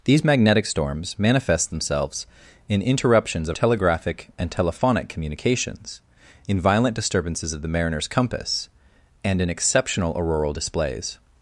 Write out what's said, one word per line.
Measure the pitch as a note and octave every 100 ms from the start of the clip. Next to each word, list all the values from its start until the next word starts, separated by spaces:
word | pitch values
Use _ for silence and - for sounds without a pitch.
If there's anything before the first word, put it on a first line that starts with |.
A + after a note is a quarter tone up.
These | - D3
magnetic | D3+ C#3 G#2+ G#2+
storms | - - C#2+ D2 F2 -
manifest | G#2+ C3+ - E2 -
themselves | D#2+ - C#2+ C#2+ - - - - _ -
in | G2+
interruptions | A#2 C3 B2+ A2+ - - D#2+
of |
telegraphic | D#2 A#2 A2+ F#2 D#2+ F2+ - - -
and | E2+
telephonic | - E2+ - B2+ A2 -
communications, | - D#2 D2+ A#2+ B2 - - - - _ _ - - -
in | F#2+
violent | F#2 G#2 B2
disturbances | A2+ - G2 E2+ D#2+ E2
of | D#2
the | D#2+
mariner's | E2 E2 D#2 -
compass, | - B2 - - - - _ _ _ _ _
and | G2+ F#2
in | F2+
exceptional | E2 - C3 - - E2+ -
auroral | E2 D#2 D2+
displays. | D2+ - E2+ D2 A1+ - - _ _